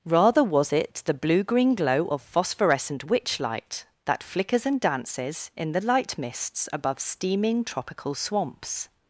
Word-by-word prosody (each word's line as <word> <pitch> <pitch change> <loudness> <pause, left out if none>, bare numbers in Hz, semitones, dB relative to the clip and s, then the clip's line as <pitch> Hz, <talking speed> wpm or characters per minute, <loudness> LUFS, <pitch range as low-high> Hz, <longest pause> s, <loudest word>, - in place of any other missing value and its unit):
Rather 210 - +6
was 145 - +2
it 150 - 0
the 160 - +2
blue 160 +7 +2
green 250 +4 +4
glow 140 - +2
of 145 -3 -2
phosphorescent 145 - +1
witch 235 - 0
light - - -5 0.2
that - - 0
flickers 225 +7 -1
and 275 -1 +1
dances 135 - -3
in 160 -1 -4
the 180 - +1
light 245 +5 +1
mists 120 +1 -4
above 135 -3 -3
steaming 215 +5 0
tropical 140 - -6
swamps. 205 +9 -3
170 Hz, 150 wpm, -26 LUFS, 140-225 Hz, 0.2 s, Rather